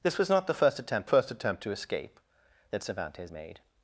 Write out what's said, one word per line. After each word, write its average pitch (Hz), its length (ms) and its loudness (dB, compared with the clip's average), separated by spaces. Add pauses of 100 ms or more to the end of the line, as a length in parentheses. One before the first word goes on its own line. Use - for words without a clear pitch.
This 175 140 0
was 190 120 2
not 190 180 4
the 165 60 -2
first 147 260 4
attempt 117 300 -4
first - 280 4
attempt 107 320 -4
to 104 80 -4
escape - 480 -6 (500)
that 104 140 -4
Cervantes 90 480 -8
made. 82 300 -14 (240)